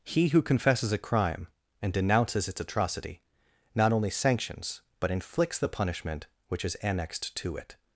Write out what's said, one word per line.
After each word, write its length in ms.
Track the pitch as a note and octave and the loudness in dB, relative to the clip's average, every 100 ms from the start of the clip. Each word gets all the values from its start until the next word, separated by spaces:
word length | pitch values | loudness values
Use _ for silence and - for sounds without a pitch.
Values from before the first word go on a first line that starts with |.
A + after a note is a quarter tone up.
He 260 | - D#3+ E3+ | 0 2 4
who 120 | D#3+ | 4
confesses 500 | - C3 - B2 A2 | 4 2 4 2 0
a 60 | G#2 | -2
crime 500 | - A2+ F#2 - - _ _ _ | 0 2 2 -2 -10 _ _ _
and 120 | G2+ | -2
denounces 540 | F#2+ F#2+ A2 A2+ G#2+ F#2+ | 0 4 4 4 -2 -4
its 140 | - | -6
atrocity, 600 | E2+ A2 F2+ - E2 E2+ _ _ _ _ _ | -4 -2 -2 -4 -10 -14 _ _ _ _ _
not 180 | A2 A2 | 2 4
only 160 | A2+ G#2 | 4 0
sanctions 720 | - C3+ A#2+ - - - - _ _ | 2 2 2 -2 -8 -10 -12 _ _
but 120 | F2 | -2
inflicts 460 | F#2 - - E3+ - | -2 -2 -2 0 0
the 100 | C#3+ | -4
punishment 600 | - F#2+ E2+ E2+ D2+ - _ _ | 0 -2 -2 -6 -8 -10 _ _
which 160 | F2+ | -4
is 120 | - | -4
annexed 600 | - G#2 F#2+ D#2+ - - | -4 -2 -2 -4 -8 -10
to 220 | - F2+ D#2 | -8 -6 -8
it. 180 | - - _ | -12 -20 _